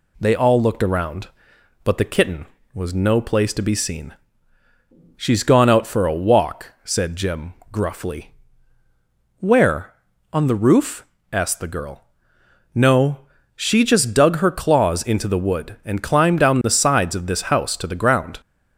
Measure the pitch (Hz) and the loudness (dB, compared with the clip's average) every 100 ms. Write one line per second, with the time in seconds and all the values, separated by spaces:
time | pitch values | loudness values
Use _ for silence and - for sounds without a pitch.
0 | _ - 107 107 123 123 113 - 98 92 | _ -4 -2 2 2 4 2 0 -2 -2
1 | 82 78 - _ _ _ _ _ - - | -4 -10 -14 _ _ _ _ _ -4 -2
2 | 104 - 95 82 - _ _ 98 87 92 | -2 0 -2 -4 -14 _ _ -10 -6 -2
3 | 101 117 117 107 107 - 101 104 - 80 | 0 0 0 -2 0 -2 -4 -4 -6 -10
4 | 76 - _ _ _ _ _ _ _ _ | -14 -20 _ _ _ _ _ _ _ _
5 | _ _ - 110 - 127 120 113 - 113 | _ _ -2 0 4 4 6 4 2 -2
6 | 87 80 98 120 78 - - _ - - | -2 -2 2 2 2 -8 -20 _ -8 -4
7 | 85 85 92 80 82 - _ 107 90 - | -4 -4 -6 -6 -12 -18 _ -4 -4 -4
8 | 90 76 - _ _ _ _ _ _ _ | -10 -10 -14 _ _ _ _ _ _ _
9 | _ _ _ _ 185 247 135 76 - _ | _ _ _ _ 0 2 2 0 -8 _
10 | _ _ _ 156 147 110 117 220 - - | _ _ _ -2 0 2 4 4 2 -12
11 | _ _ _ 104 87 - 87 80 71 67 | _ _ _ -4 -4 -6 -8 -8 -10 -16
12 | _ _ _ _ _ _ _ 120 131 131 | _ _ _ _ _ _ _ 2 4 4
13 | 139 143 _ _ _ - - 220 240 226 | 2 -2 _ _ _ -10 0 0 4 2
14 | 123 107 151 165 185 180 156 147 95 87 | 2 4 4 4 -2 -2 2 2 2 0
15 | - 107 104 95 95 87 - - - 101 | -2 -2 0 -2 -2 -4 -6 -16 -8 -8
16 | - 151 165 170 139 131 117 - 143 135 | 0 2 2 2 2 2 0 0 2 0
17 | 87 95 90 90 - 139 71 - 87 90 | 0 -4 -4 -6 -2 -2 -2 -8 -8 -2
18 | 113 120 82 85 _ _ _ | 0 0 -2 -18 _ _ _